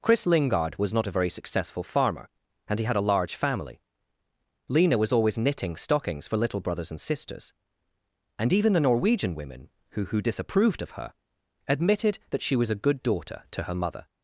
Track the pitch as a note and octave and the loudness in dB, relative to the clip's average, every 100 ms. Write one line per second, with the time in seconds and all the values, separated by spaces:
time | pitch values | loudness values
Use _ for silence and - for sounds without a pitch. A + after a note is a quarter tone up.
0 | - A3+ F3+ E3+ C#3 F#2 D#2+ - G2+ A2 | 4 2 4 2 4 0 0 0 0 0
1 | G#2+ F#2 F2+ - - G2 F2 - - C#3 | 0 0 0 -2 -2 0 -2 -6 -2 0
2 | B2 D2+ - _ _ _ - G#2+ A2+ G#2+ | 0 -2 -12 _ _ _ -6 -2 0 0
3 | G2+ G2 F2+ - C#3+ A#2+ C#2 A#1+ _ _ | 2 2 0 -2 -2 -2 -6 -14 _ _
4 | _ _ _ _ _ _ - C#3 F3+ A2+ | _ _ _ _ _ _ -2 2 4 4
5 | G#2+ A#2+ A2 G#2 B2 C#3+ F2+ E2 - D3 | 4 4 4 2 0 0 -4 -4 0 0
6 | - D2 - A2 A2+ G2+ F#2 F2 D#2+ D#2+ | 0 -6 -4 -2 0 -2 -4 -4 -4 -4
7 | - D#2 - - - _ _ _ _ _ | -2 -2 -4 -6 -10 _ _ _ _ _
8 | _ _ _ - A#2 G3 G#3+ F#3+ C#3+ A#2+ | _ _ _ -4 2 4 4 4 4 4
9 | F#3 A#3+ G2 D2+ C#2+ B1+ - _ _ - | 2 0 0 -4 -8 -12 -16 _ _ -6
10 | G2+ G#2+ G#2+ G2+ - G3 A3+ - - - | -2 0 0 -2 0 2 2 0 -8 -10
11 | A1+ _ _ _ _ _ - C#3 F3 G#3 | -12 _ _ _ _ _ -4 0 2 2
12 | G#3+ - _ - - B2+ A2+ G#2 C#3 C#3 | 0 -2 _ -4 0 2 2 2 0 0
13 | B2+ F#2 - - _ - F2 F2+ F2 - | 0 -2 -4 -14 _ -8 -4 -2 -2 -4
14 | - _ | -18 _